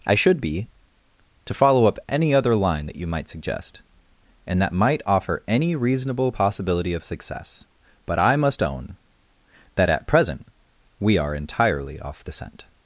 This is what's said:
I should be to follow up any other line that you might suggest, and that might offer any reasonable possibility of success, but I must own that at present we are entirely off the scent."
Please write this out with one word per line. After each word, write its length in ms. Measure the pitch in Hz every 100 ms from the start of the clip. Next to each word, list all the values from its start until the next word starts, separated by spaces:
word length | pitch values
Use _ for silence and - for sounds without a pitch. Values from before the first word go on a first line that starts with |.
I 100 | -
should 260 | 104 185 175
be 260 | 80 80 113 _ _ _ _ _ _ _
to 80 | -
follow 320 | - 139 131
up 140 | 110 - -
any 240 | 147 160
other 220 | 139 120
line 320 | 110 95 76 76
that 100 | -
you 100 | 85
might 220 | 82 73
suggest, 540 | 82 - - - - _ _ _ _ _ _ -
and 160 | 90
that 100 | 95
might 300 | 90 113 156 -
offer 380 | 95 - 85 -
any 280 | 117 165 160
reasonable 560 | 123 131 131 123 131
possibility 640 | - 101 101 92 87 87
of 120 | 85
success, 600 | - 82 - - - - - _ _ _
but 140 | - 85
I 180 | 101 143
must 260 | 143 -
own 340 | 78 67 65 92 _ _ _ _ _ _ _
that 140 | - 87
at 180 | 78 -
present 400 | 156 113 71 - _ _ _ _ _
we 180 | 101 95
are 180 | 73
entirely 640 | 73 73 - 117 71 69 71
off 260 | 71 -
the 80 | -
scent." 340 | - - - - _